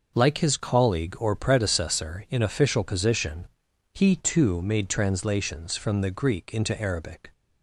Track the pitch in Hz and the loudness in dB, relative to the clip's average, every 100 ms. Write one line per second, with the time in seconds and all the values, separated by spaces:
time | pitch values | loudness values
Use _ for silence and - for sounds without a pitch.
0 | _ 117 131 147 165 - - 123 123 85 | _ 2 2 4 -2 -2 0 4 4 2
1 | 85 - 113 101 - 131 104 - 80 - | -4 -4 -4 -2 2 2 2 0 -2 -4
2 | 80 87 - 131 107 - 143 120 95 92 | -6 -10 -6 -2 -2 2 2 2 -2 0
3 | 104 - - 80 90 _ _ _ _ - | 0 0 -4 -8 -14 _ _ _ _ 2
4 | 196 180 - 170 120 87 95 110 98 - | 2 4 2 4 4 2 0 -2 -2 0
5 | 101 95 107 101 - 80 82 - 113 101 | 0 0 0 -2 -2 -8 -10 -6 -2 0
6 | 98 95 139 92 - 110 104 101 101 85 | -2 0 -2 -2 -4 -4 -2 -2 -4 -4
7 | 80 82 - _ _ _ | -8 -16 -20 _ _ _